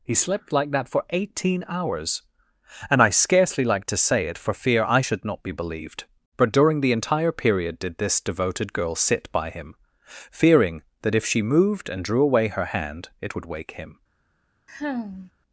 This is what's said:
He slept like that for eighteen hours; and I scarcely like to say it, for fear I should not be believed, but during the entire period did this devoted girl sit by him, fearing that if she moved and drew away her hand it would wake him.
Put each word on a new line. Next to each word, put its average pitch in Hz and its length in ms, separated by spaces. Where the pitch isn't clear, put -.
He 120 120
slept - 380
like 147 180
that 135 180
for - 220
eighteen 185 560
hours; 117 560
and 131 140
I 107 80
scarcely 180 520
like 107 220
to 101 120
say 101 300
it, 85 100
for - 160
fear 117 300
I 123 200
should 113 240
not 101 180
be 95 80
believed, 82 540
but 117 160
during 151 280
the 131 120
entire 156 400
period 90 460
did 87 180
this - 240
devoted 92 520
girl 82 220
sit - 380
by 80 180
him, 78 240
fearing 110 520
that 107 140
if 110 100
she 113 180
moved 185 460
and 95 160
drew 113 180
away 123 260
her 92 180
hand 82 420
it - 160
would 85 120
wake 80 260
him. 80 260